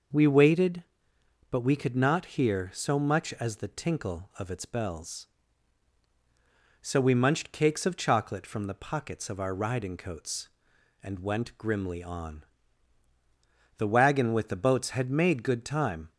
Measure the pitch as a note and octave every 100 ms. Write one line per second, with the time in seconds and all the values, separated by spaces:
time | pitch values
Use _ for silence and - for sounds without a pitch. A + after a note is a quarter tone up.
0 | _ D3 D3+ C#3 D3 E3+ F#3 F3 - _
1 | _ _ _ _ _ C3 A#2+ D3 C#3 B2
2 | C3 E3+ - - A#2+ F#2+ F#2 - - C#3+
3 | C#3+ D#3 - - A#2+ G#2 G#2 - E3+ D#3
4 | G2 E2+ G2 - F#2 F#2 - A#2+ G#2 D#2+
5 | E2 - - _ _ _ _ _ _ _
6 | _ _ _ _ _ _ _ _ - C#3
7 | C3 B2 C3 D#3+ - - D#3 D3+ G3 F3
8 | - A2+ - G2 - A2 G2+ G2+ - D3+
9 | - F2+ - G2 F#2+ F#2+ G#2+ B2 G2 F2+
10 | G2 D#2+ - - - _ _ _ _ _
11 | G2+ F#2+ F#2+ G#2 A#2 - A2 G#2 F#2 F2
12 | F2 F2 D#2+ D2+ - _ _ _ _ _
13 | _ _ _ _ _ _ _ - G#2+ A#2
14 | C#3 C#3 A#2 A2+ - F#2+ C3 B2+ - B2+
15 | B2+ C#3+ F3+ C3+ A2 A#2+ - D3 C3+ D#2+
16 | D#2+